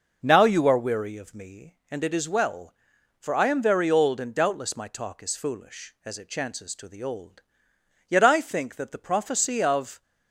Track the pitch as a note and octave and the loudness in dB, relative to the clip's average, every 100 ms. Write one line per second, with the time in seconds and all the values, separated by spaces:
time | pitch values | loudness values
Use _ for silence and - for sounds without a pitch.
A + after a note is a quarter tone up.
0 | _ _ B2+ E3 A3+ F#3 C#3 B2+ A#2+ A2+ | _ _ 6 6 8 6 4 4 2 -4
1 | G#2 G#2 G2 G#2 F#2+ G2 D3 _ _ C#3+ | -4 -10 -14 -16 -16 -18 -20 _ _ -6
2 | D#3+ E3 D#3 G#3+ F3+ F2+ F2 _ _ _ | -4 -4 -2 -2 -2 -4 -18 _ _ _
3 | _ _ - C3 A3 C#4+ A3 F#3+ E3+ D#3+ | _ _ -4 0 2 2 2 2 4 4
4 | D3 B2+ A#2+ A2+ F3 F#3 B2 - G#2 - | 4 0 -4 0 0 0 -8 -8 -12 -10
5 | A2 - G2+ - D3 A2 - - - _ | -10 -10 -10 -6 -6 -6 -12 -18 -18 _
6 | A2 G2+ G2 - C3 - F#2 - G2 G2 | -14 -14 -10 -8 -8 -10 -14 -14 -14 -10
7 | C3 A2+ E2+ _ _ _ _ _ _ _ | -8 -8 -14 _ _ _ _ _ _ _
8 | _ F3+ A3+ D#4 - E3+ B2+ - C3+ - | _ 4 6 4 -2 -6 -6 -8 -12 -12
9 | - F#3+ - B3+ - A#3+ D#3 C#3 C3 - | -4 -4 -2 -4 -2 0 2 0 -4 -18
10 | _ _ _ | _ _ _